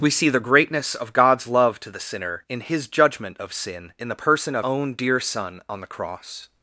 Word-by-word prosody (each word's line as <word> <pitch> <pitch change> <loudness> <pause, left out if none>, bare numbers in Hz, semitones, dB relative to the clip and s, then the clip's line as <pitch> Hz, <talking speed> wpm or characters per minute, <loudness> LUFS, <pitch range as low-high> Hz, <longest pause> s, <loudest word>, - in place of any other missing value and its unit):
We 150 - +4
see 150 +2 +4
the 130 -3 +2
greatness 145 +4 +3
of 115 -2 -10
God's 130 0 +5
love 120 -2 +2
to - - -13
the - - -12
sinner 90 -1 -7
in 125 -2 -7
his 160 -3 -4
judgment - - +1
of - - -11
sin 85 0 -7
in 120 - -9
the 110 - -6
person 155 -1 +1
of - - -2
own 135 +1 -3
dear 125 +1 0
Son 90 -7 -5
on 105 -1 -9
the 95 - -14
cross. - - -11
125 Hz, 225 wpm, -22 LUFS, 110-145 Hz, -, God's